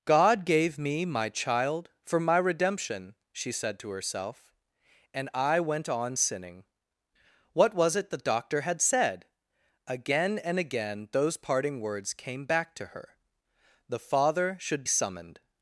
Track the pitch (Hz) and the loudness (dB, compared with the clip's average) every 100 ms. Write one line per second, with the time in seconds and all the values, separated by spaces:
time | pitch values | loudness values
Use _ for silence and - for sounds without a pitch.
0 | - 151 190 233 175 156 165 143 147 151 | 6 6 8 4 4 2 2 -2 -4 -2
1 | 180 127 110 - - 120 135 160 170 _ | -2 -2 -2 -4 0 0 0 -2 -8 _
2 | - 165 165 175 185 160 180 202 - 101 | -2 0 4 4 2 0 0 -2 -6 -8
3 | 92 - _ - 127 117 113 98 107 95 | -8 -20 _ -10 -6 -4 -6 -6 -8 -6
4 | - 101 98 127 _ _ _ _ _ _ | -6 -6 -8 -10 _ _ _ _ _ _
5 | _ 135 135 127 139 170 160 151 160 120 | _ -8 -6 -2 2 2 2 -2 -2 -4
6 | 120 131 - 98 90 90 - _ _ _ | -2 -2 -2 -2 -10 -18 -20 _ _ _
7 | _ _ _ _ _ 156 220 180 165 185 | _ _ _ _ _ 4 4 6 2 2
8 | 190 151 - 117 - 147 147 170 - 254 | -2 -4 0 0 0 -2 -2 0 2 4
9 | 156 98 _ _ _ _ _ _ - 127 | 2 -2 _ _ _ _ _ _ -8 -6
10 | 123 143 185 214 170 185 156 120 107 104 | 0 2 2 -2 -2 -2 -2 -4 -4 -6
11 | 107 135 151 - - 131 143 135 107 101 | -2 0 0 -2 -2 0 0 -4 -4 -4
12 | 98 - - 127 139 160 165 - 95 - | -6 -10 -10 -10 -2 -2 -2 -12 -12 -12
13 | - _ _ _ _ _ _ _ _ 120 | -16 _ _ _ _ _ _ _ _ -8
14 | - 139 147 160 180 185 - 147 123 - | 0 4 4 2 -2 -2 -4 -4 0 0
15 | 104 90 85 - _ _ | 0 -6 -14 -20 _ _